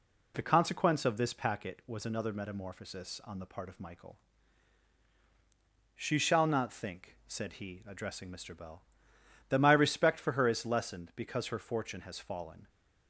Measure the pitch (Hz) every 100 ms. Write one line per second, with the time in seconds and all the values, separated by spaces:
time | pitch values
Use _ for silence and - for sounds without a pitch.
0 | _ _ _ - - 160 165 175 180 156
1 | 131 107 120 - 117 104 95 87 - 110
2 | 117 110 110 101 101 101 92 - 98 95
3 | 90 - - 98 92 - 92 - 87 87
4 | 87 - _ _ _ _ _ _ _ _
5 | _ _ _ _ _ _ _ _ _ -
6 | - 151 - 165 160 143 120 - 107 87
7 | - - - - 101 - 98 90 98 92
8 | 101 - 92 90 - 82 82 82 _ _
9 | _ _ _ - _ 135 143 147 147 -
10 | 160 - - 127 123 113 113 117 - 90
11 | 87 - 117 127 - 113 - 113 104 98
12 | 90 - - 92 80 82 - _ _ _